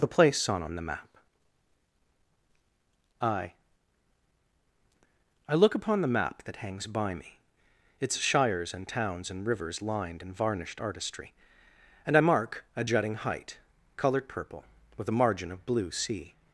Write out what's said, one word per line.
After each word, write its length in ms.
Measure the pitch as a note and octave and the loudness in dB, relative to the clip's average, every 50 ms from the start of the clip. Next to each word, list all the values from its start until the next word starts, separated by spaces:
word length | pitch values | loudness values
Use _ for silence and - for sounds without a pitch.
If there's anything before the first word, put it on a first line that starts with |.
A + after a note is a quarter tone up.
THE 60 | D3 | 0
PLACE 420 | B2+ - - E3+ D3 C#3 - - - | 2 6 6 6 8 6 2 0 0
ON 140 | G#2 F2+ D#2+ | -2 -2 -2
ON 120 | D#2 E2 | -6 -6
THE 60 | F2 | -6
MAP 340 | E2 D#2 C#2+ - - _ _ - _ _ _ _ _ _ _ _ _ _ _ _ _ _ _ _ _ _ _ _ _ _ _ _ _ _ _ _ _ _ _ _ _ _ _ _ _ _ _ _ | -6 -6 -6 -8 -10 _ _ -20 _ _ _ _ _ _ _ _ _ _ _ _ _ _ _ _ _ _ _ _ _ _ _ _ _ _ _ _ _ _ _ _ _ _ _ _ _ _ _ _
I 320 | A#2+ A2+ G#2+ F#2+ F2+ F2+ _ _ _ _ _ _ _ _ _ _ _ _ _ _ _ _ _ _ _ _ _ _ _ _ _ _ _ _ _ _ _ _ _ _ _ _ _ _ _ | -2 -2 0 -2 -4 -8 _ _ _ _ _ _ _ _ _ _ _ _ _ _ _ _ _ _ _ _ _ _ _ _ _ _ _ _ _ _ _ _ _ _ _ _ _ _ _
I 60 | - D3 | -2 6
LOOK 220 | D#3+ G3+ A3 - | 6 6 6 6
upon 260 | G#3 - A3 G#3+ G3+ | 0 0 0 0 2
the 60 | F3 | 2
map 360 | C3 A#2+ A2+ F2 C2+ - - - | 2 2 2 0 -2 -4 -8 -14
that 200 | - - - - | -14 -12 -10 -10
hangs 220 | G2 F#2+ G2 - | -10 -8 -10 -10
by 260 | A2 G#2 A2+ G#2+ G2 F2+ | -6 -4 -2 -2 -2 -4
me, 280 | D#2+ - - - _ _ _ _ _ _ _ _ _ _ _ _ _ | -6 -10 -16 -20 _ _ _ _ _ _ _ _ _ _ _ _ _
Its 180 | C3+ C3 - | -4 -4 -2
shires 560 | - - - - C#3+ C3+ A#2 F#2+ F2 E2+ - - | -2 0 2 4 4 4 4 2 -2 -4 -6 -8
and 140 | F2+ F#2 | -10 -10
towns 420 | - - B2 A2+ G2+ F2 F2 F2+ - | -6 -4 -2 -2 -2 -4 -6 -8 -8
and 160 | G2 F#2 G2 | -8 -4 -2
rivers 340 | A2+ A#2+ G2 E2+ D#2+ E2+ - | -2 -2 -2 -4 -8 -8 -6
lined 440 | G#2 G#2+ G#2+ G#2 F#2+ E2+ E2 E2 | -6 -4 -4 -4 -4 -6 -8 -12
in 120 | F2+ F#2 | -12 -14
varnished 480 | F#2 F#2+ A2+ A2 G#2+ F#2 E2+ - - - | -4 0 0 0 0 -2 -6 -8 -8 -8
artistry, 540 | A2+ G#2+ - F#2 - - - - D2 - _ _ - _ - - - - - - - - - - _ | -6 -6 -6 -6 -10 -10 -10 -12 -16 -16 _ _ -20 _ -20 -20 -20 -20 -20 -20 -20 -20 -20 -10 _
And 100 | - D3 | 6 6
I 60 | D#3 | 8
mark 460 | D3+ E3+ E3 A2 A2+ - - - - _ _ | 8 8 6 4 2 -2 -8 -14 -14 _ _
a 80 | A#2 | -4
jutting 320 | A#2 A#2 A#2 A2 G#2 G#2+ G#2+ | 0 2 2 2 2 0 -4
height 440 | G2+ - B2 E2+ - - - - - _ _ _ _ _ _ _ | -4 -4 -4 -4 -4 -8 -14 -18 -20 _ _ _ _ _ _ _
Coloured 320 | - - C3+ C3 C3+ C3 | 0 2 2 2 2 -2
purple, 380 | - - F2+ F2+ _ - D2+ - - - - - _ - | -4 -10 -10 -10 _ -12 -16 -16 -20 -20 -20 -20 _ -10
with 100 | - G#2 | -6 -4
a 120 | A2+ A2 A#2 | -2 2 4
margin 340 | B2+ A#2 G2 F#2 F#2 E2+ | 4 4 4 0 -6 -10
of 120 | F#2 F#2+ - | -10 -10 -4
blue 280 | - B2 A#2 F#2+ F2 | -2 0 0 0 -2
sea. 420 | - - - - A2+ F#2 D#2 - _ _ _ _ | -4 -6 -4 -4 -4 -6 -6 -14 _ _ _ _